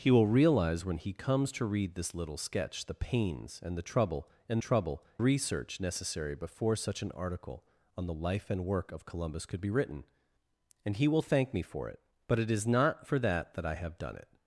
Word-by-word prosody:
He - - +5
will 120 -4 +10
realize 110 - +6
when 90 -3 -2
he 95 +4 -6
comes 135 +6 +1
to 135 -3 -2
read 100 -4 -1
this 85 -2 -4
little 80 -4 -6
sketch - - -3
the - - -7
pains 105 - -2
and 85 +1 -6
the 85 - -5
trouble - - +1 0.2
and 115 -1 +2
trouble - - +1 0.2
research 135 +2 +2
necessary 75 -2 -3
before 110 +9 -1
such 105 -1 -3
an 100 - -4
article 90 0 -7 0.3
on 90 - -3
the 85 - -4
life 90 +7 -3
and 95 -3 -1
work 95 -1 -1
of - - -11
Columbus 85 -3 -6
could - - -7
be 100 - -2
written, 100 - -1 0.8
and 105 -1 -1
he 145 - +4
will 155 +1 +6
thank 135 -4 +2
me 90 - 0
for - - -7
it; - - -16 0.3
but 120 -1 +4
it 115 0 0
is 110 -1 +2
not 125 +7 +4
for 145 - +2
that 90 - 0
that 95 -3 -4
I 80 - -1
have 85 -1 -8
done - - -7
it. - - -17
100 Hz, 215 wpm, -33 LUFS, 85-120 Hz, 0.8 s, will